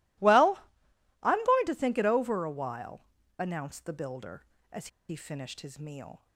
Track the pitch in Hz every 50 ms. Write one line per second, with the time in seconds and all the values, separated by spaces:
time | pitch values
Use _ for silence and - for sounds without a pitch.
0 | _ _ _ _ 196 208 208 240 302 381 381 - - _ _ _ _ _ _ _
1 | _ _ _ _ - 220 311 415 466 494 508 523 440 330 285 - 269 247 233 233
2 | 208 208 233 254 247 233 220 185 165 156 147 139 139 127 117 120 110 - - -
3 | _ _ _ _ _ _ _ - 180 185 175 156 139 143 - - _ 170 160 143
4 | 151 131 127 131 110 90 90 - _ _ _ _ _ _ - - - - _ _
5 | _ - 165 147 - - 156 139 131 123 - - - 143 135 143 151 151 147 139
6 | 110 - - - _ _ _